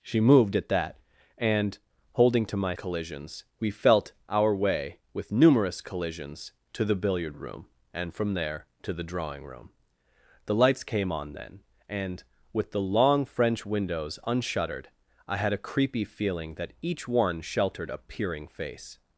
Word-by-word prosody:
She 115 - -1
moved 115 -3 +8
at - - 0
that, - - 0 0.4
and, 105 -3 +1 0.4
holding 120 -2 +5
to 100 - -4
my 95 -2 0
collisions, 85 -5 -7 0.2
we 110 -2 -1
felt 105 - +5 0.2
our 105 0 +3
way, 100 0 -1 0.2
with - - -7
numerous 115 - +6
collisions, 80 -5 -7 0.2
to 110 - -1
the 105 0 +2
billiard 90 -6 -2
room, - - -11 0.3
and 85 0 -5
from 105 -1 -2
there 75 -3 -4 0.2
to - - -4
the 85 - -6
drawing 80 -5 -6
room. 65 -4 -16 0.7
The 105 - 0
lights 130 +3 +5
came 100 -5 -2
on 75 -2 -5
then, - - -14 0.3
and, 95 -3 -5 0.3
with - - -2
the 100 - -1
long 130 +9 +4
French 115 -4 +1
windows 90 -7 -3
unshuttered, 120 0 -2 0.4
I 100 - -2
had 105 0 +1
a 100 - -4
creepy 135 -6 0
feeling 85 -8 -4
that 85 0 -7
each 170 -3 -4
one 110 -9 +2
sheltered - - -2
a - - -6
peering 75 -3 -6
face. - - -10
100 Hz, 160 wpm, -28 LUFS, 85-110 Hz, 0.7 s, moved